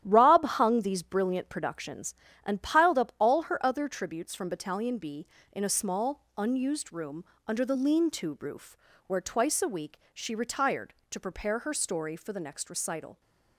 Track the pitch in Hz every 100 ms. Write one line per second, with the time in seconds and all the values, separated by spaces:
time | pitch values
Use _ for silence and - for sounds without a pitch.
0 | 190 214 269 339 302 - 226 240 196 190
1 | 165 190 185 180 - 185 151 - - 123
2 | - - - - - 202 - 311 349 262
3 | 233 _ 220 302 311 349 262 262 294 -
4 | 180 160 175 - 180 175 196 190 240 240
5 | 160 147 - _ _ - 202 - 202 185
6 | 247 294 _ - 214 262 262 294 - 165
7 | 151 156 - _ - 220 254 269 277 320
8 | 330 - 165 143 143 - - - _ _
9 | - 185 - 240 285 - - 185 151 -
10 | _ - - 220 233 - 269 147 101 _
11 | _ 202 190 - 208 226 302 294 - 170
12 | 156 160 - 196 147 - - 175 - 165
13 | 139 - _ _ _